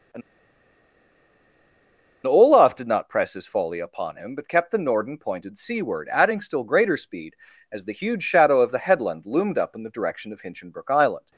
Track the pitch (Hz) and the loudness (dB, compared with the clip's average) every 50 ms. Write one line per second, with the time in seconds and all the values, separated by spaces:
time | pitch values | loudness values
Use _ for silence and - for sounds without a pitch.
0 | _ _ _ - - _ _ _ _ _ _ _ _ _ _ _ _ _ _ _ | _ _ _ -20 -20 _ _ _ _ _ _ _ _ _ _ _ _ _ _ _
1 | _ _ _ _ _ _ _ _ _ _ _ _ _ _ _ _ _ _ _ _ | _ _ _ _ _ _ _ _ _ _ _ _ _ _ _ _ _ _ _ _
2 | _ _ _ _ - 135 139 180 233 285 311 240 151 127 - - 127 117 110 98 | _ _ _ _ 0 4 6 6 8 8 8 8 8 6 4 -2 -2 0 0 0
3 | - _ - 107 92 - - 95 - - - 104 90 82 87 85 85 85 _ - | 0 _ -2 -2 0 0 -4 -12 -14 -4 -4 -2 -2 -2 -4 -8 -8 -10 _ -8
4 | 90 80 78 - 85 - 139 139 - - - 170 170 - - 214 170 135 117 107 | -8 -8 -8 -12 -14 -12 -12 -12 -10 0 0 0 0 0 -4 -2 0 0 0 0
5 | 104 123 151 151 _ 110 95 90 90 98 104 - - - 233 226 180 117 87 78 | -2 -4 -12 -10 _ -8 -8 -8 -10 -14 -12 -10 -8 -6 -6 -6 -4 -4 -6 -6
6 | 76 - - 139 175 202 226 202 - - - 139 120 107 139 185 233 196 156 - | -6 -6 0 2 2 2 0 -6 -8 -6 -6 -6 -2 0 2 2 2 2 -2 -4
7 | - _ - 87 78 78 _ _ - - _ _ _ _ 110 104 92 101 101 - | -6 _ -14 -14 -14 -14 _ _ -20 -20 _ _ _ _ -14 -12 -10 -10 -10 -6
8 | 185 220 240 196 - - - 175 156 143 139 127 123 113 123 120 - 180 190 147 | -4 -4 -4 -4 -4 2 4 6 6 6 6 4 2 2 0 -6 0 0 0 0
9 | 113 92 80 80 82 98 120 170 202 208 165 113 85 - _ 110 110 110 - 120 | 0 -6 -6 -8 -10 -4 -2 -2 -2 0 -2 -2 -2 -2 _ -14 -14 -12 -8 -6
10 | 98 82 - - - 107 107 - - 92 82 - 92 87 80 98 - - 135 147 | -6 -6 -6 -8 -14 -14 -16 -14 -14 -16 -16 -16 -20 -18 -18 -14 -6 0 2 4
11 | 147 123 95 - _ _ _ | 4 2 2 -6 _ _ _